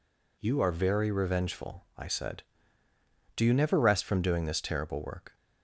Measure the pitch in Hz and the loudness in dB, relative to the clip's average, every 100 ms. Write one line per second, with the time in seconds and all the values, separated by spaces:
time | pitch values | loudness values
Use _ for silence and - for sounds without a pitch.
0 | _ _ _ _ 107 139 95 85 92 104 | _ _ _ _ -2 2 0 2 2 2
1 | 107 98 92 92 90 - - - _ - | 0 0 0 0 0 -4 -10 -12 _ -14
2 | - - 57 - _ _ _ _ _ _ | -8 -6 -6 -10 _ _ _ _ _ _
3 | _ _ _ - 117 127 151 175 113 101 | _ _ _ 0 2 4 2 4 4 4
4 | - 95 90 85 80 78 - 76 76 76 | 0 0 2 0 0 -4 -4 -4 -4 -6
5 | 76 - - _ _ _ | -8 -12 -16 _ _ _